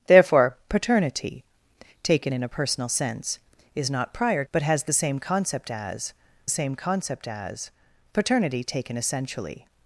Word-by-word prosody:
Therefore 180 -9 +9
paternity 210 - +1 0.6
taken 140 -5 +2
in 125 -1 -2
a - - -3
personal 130 -2 -1
sense 120 - -1 0.4
is 145 -3 -1
not 125 -3 -3
prior 230 -12 +1
but 165 -1 +2
has 155 -1 +2
the 155 - -3
same 140 -2 +3
concept 185 -9 -2
as 105 -5 -6 0.4
same 135 -3 0
concept 180 -9 -4
as, 105 -5 -8 0.4
paternity 210 - +2
taken 125 -1 -5
essentially. 130 +3 -4
140 Hz, 135 wpm, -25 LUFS, 125-180 Hz, 0.6 s, Therefore